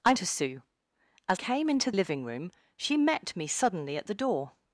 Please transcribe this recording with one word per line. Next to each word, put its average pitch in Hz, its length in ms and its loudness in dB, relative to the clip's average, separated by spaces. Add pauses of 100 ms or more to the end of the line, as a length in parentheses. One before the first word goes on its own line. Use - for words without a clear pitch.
I 247 100 6
to 196 120 0
Sue. 131 360 -4 (640)
As 185 120 2
came 269 340 0
into 269 240 2
living 160 340 0
room 127 260 -6 (260)
she - 200 0
met 302 380 2
me 156 120 -4
suddenly 151 500 0
at - 100 -8
the 208 80 -4
door. 190 380 -2 (200)